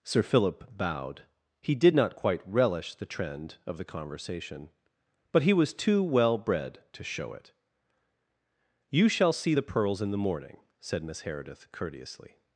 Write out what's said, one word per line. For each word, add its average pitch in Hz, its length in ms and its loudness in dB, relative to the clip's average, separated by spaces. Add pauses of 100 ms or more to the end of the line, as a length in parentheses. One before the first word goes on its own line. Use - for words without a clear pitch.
Sir - 200 2
Philip 101 520 0
bowed. 76 480 -6 (360)
He 147 160 0
did 165 200 6
not 123 220 2
quite 92 300 0
relish 95 480 0
the 101 120 -10
trend 78 600 -8
of 82 120 -8
the 90 60 -10
conversation, 76 840 -10 (640)
but 160 100 4
he 190 120 4
was 165 200 2
too 202 280 2
well 120 360 4
bred 82 440 -2 (120)
to - 100 -16
show - 300 -8
it. - 180 -18 (1400)
"You 180 180 4
shall 180 240 4
see 160 220 0
the 143 120 2
pearls 101 380 0
in 101 100 -2
the 101 60 -2
morning," 82 420 -4 (200)
said 82 240 -6
Miss 80 200 -10
Heredith 76 480 -10
courteously. - 680 -12 (180)